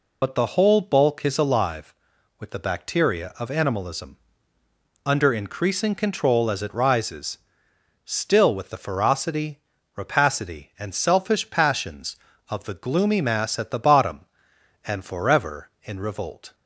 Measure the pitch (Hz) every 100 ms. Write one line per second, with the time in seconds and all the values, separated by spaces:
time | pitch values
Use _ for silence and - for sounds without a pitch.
0 | _ _ 131 - 120 - 202 214 190 135
1 | 147 147 143 139 143 120 90 78 - _
2 | _ _ _ _ 107 101 92 87 - 170
3 | 156 87 87 - 120 151 151 107 90 82
4 | 69 - _ _ _ _ _ _ _ _
5 | 139 143 143 113 101 - 180 185 214 202
6 | 202 - 139 117 113 98 104 110 135 123
7 | 107 78 69 - _ _ _ _ _ _
8 | - - - 208 180 98 - 101 - 95
9 | 110 139 - 151 151 147 _ _ _ -
10 | 98 - 143 - 87 78 - _ 101 -
11 | - 185 185 214 - - 151 131 90 73
12 | - - _ _ _ 107 - 92 123 160
13 | 208 208 131 110 110 - 110 120 147 143
14 | 98 - _ _ _ _ _ _ - 101
15 | - 90 104 147 87 73 - _ - 95
16 | 107 98 85 - - _